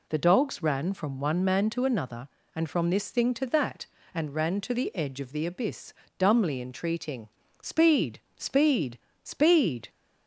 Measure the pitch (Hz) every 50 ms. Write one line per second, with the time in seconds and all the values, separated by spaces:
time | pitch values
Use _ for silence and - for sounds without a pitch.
0 | _ _ - 151 135 175 185 240 294 262 - - 160 156 139 135 147 185 196 -
1 | - 139 135 131 139 147 165 180 185 190 185 196 208 220 - 247 254 269 254 180
2 | 131 - 120 117 131 - _ _ _ _ _ 160 165 147 - 175 170 170 175 208
3 | - - - 247 233 247 240 - 269 240 - 302 269 160 - - - _ _ _
4 | _ - - 170 156 147 139 156 156 165 185 202 - - 240 226 262 - - 214
5 | 151 139 131 131 139 123 139 151 156 170 175 - 247 175 120 - - - - _
6 | _ _ _ _ 185 196 226 240 208 160 139 127 123 127 127 - - 170 165 160
7 | - - 139 120 107 - _ _ _ _ _ _ - - - - 330 330 311 254
8 | 160 120 107 - _ _ _ _ - - - 269 302 311 277 214 147 123 120 -
9 | _ _ _ _ _ - - _ 294 330 349 330 254 165 127 117 - - _ _
10 | _ _ _ _ _